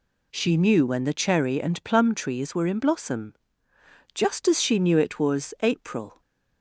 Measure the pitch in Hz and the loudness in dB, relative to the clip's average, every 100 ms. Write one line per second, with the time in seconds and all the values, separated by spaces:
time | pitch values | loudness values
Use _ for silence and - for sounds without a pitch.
0 | _ _ _ - 175 165 190 202 127 127 | _ _ _ -6 0 2 4 4 2 0
1 | 131 - - 175 131 135 165 175 - 226 | -4 -2 0 0 0 -2 -4 -6 0 2
2 | 233 214 - 123 139 180 170 202 277 320 | 2 -2 -6 -6 -4 -4 -2 0 0 -2
3 | - 117 107 _ _ _ _ _ _ - | -4 -8 -8 _ _ _ _ _ _ -20
4 | _ - 403 - - 320 - 214 180 160 | _ -2 -2 0 0 2 2 2 4 4
5 | - - 147 143 - - 226 - - 123 | 2 0 0 0 -4 -2 -2 -2 -6 -10
6 | 104 _ _ _ _ _ | -10 _ _ _ _ _